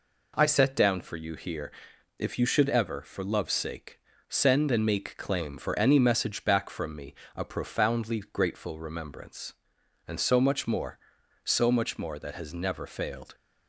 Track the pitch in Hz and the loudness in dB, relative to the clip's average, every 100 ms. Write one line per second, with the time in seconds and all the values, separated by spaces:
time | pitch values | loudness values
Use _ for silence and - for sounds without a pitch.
0 | _ _ _ - 151 - - - 101 95 | _ _ _ 0 2 4 4 4 2 2
1 | - 85 80 80 95 78 71 - - _ | -6 -8 -6 -6 -6 -6 -6 -12 -20 _
2 | _ _ 107 - 120 - 139 120 92 71 | _ _ -4 0 2 4 4 2 0 -6
3 | - - 95 107 90 - 73 65 - - | -8 -8 -2 0 0 -4 -4 -8 -14 -20
4 | _ _ _ - 135 135 151 113 107 101 | _ _ _ 2 4 4 4 2 2 0
5 | - - - 92 78 69 - - 117 143 | -2 -12 -2 -2 -2 -6 -4 2 6 6
6 | 123 117 113 - - 98 - - 80 76 | 6 2 -2 -2 2 2 0 -6 -6 -6
7 | 69 - - - 90 - - - 110 117 | -12 -14 -16 -8 -4 -4 -4 0 2 0
8 | 110 113 - - 92 - 87 80 80 82 | -2 -6 -4 0 0 -2 -10 -8 -6 -6
9 | 76 - - - - _ _ _ _ _ | -8 -12 -14 -14 -14 _ _ _ _ _
10 | - 85 - 123 135 131 - 104 69 - | -10 -4 2 4 4 2 -2 -2 -4 -10
11 | _ _ _ _ - - 120 123 113 - | _ _ _ _ -4 2 4 4 0 -4
12 | 82 73 73 73 78 85 92 85 73 - | -6 -6 -8 -8 -8 -4 -4 -4 -8 -6
13 | 80 67 67 - _ _ | -6 -6 -14 -20 _ _